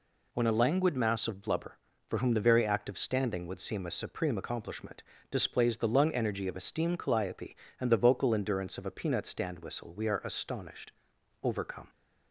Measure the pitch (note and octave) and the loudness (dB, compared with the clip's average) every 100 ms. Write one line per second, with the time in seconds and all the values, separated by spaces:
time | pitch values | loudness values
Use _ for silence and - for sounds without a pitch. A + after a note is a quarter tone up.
0 | _ _ _ - A#2 A2 B2 F#3 F3+ C#3 | _ _ _ 0 2 4 4 4 2 2
1 | A2+ A2+ - G2 G#2+ F2+ - - _ _ | 0 0 -2 -4 -2 -2 -2 -16 _ _
2 | _ G#2+ B2 A2+ G#2+ A#2 G#2+ G#2 - G2 | _ 0 2 4 6 6 4 0 -2 -6
3 | - C3 B2+ F#2 F2 F2+ - G2+ F2+ - | -2 0 0 -2 -4 -6 -4 -4 -4 -4
4 | A2 - D#3 G#2+ - A#2+ G2 - - - | -6 -2 -2 0 -2 -6 -4 -10 -12 -16
5 | - - _ C3 - - A#2+ A2 A2 B2 | -20 -20 _ -2 0 2 2 2 2 4
6 | D#3 B2+ A2 G2 F#2+ F2+ - - E3 F3 | 4 2 -2 -2 -4 -4 -4 -2 -2 -2
7 | - A2+ G2 - - - - _ B2+ A2+ | 0 2 0 -4 -12 -14 -20 _ 2 6
8 | A#2+ B2+ C3 G#2+ G2+ F#2+ F#2 - F#2+ - | 6 6 2 2 0 -2 -2 -6 -8 -4
9 | D#3 A#2 - - F#2 F2 D#2+ - D#2+ F2+ | -2 -2 -2 -6 -6 -6 -8 -8 -10 -4
10 | A2 G#2 - - - A#2 F2+ - - _ | -2 -2 -2 -6 -4 -8 -8 -14 -18 _
11 | _ _ _ _ B2+ G#2+ F2 - - _ | _ _ _ _ -2 -2 -6 -10 -14 _
12 | _ _ _ | _ _ _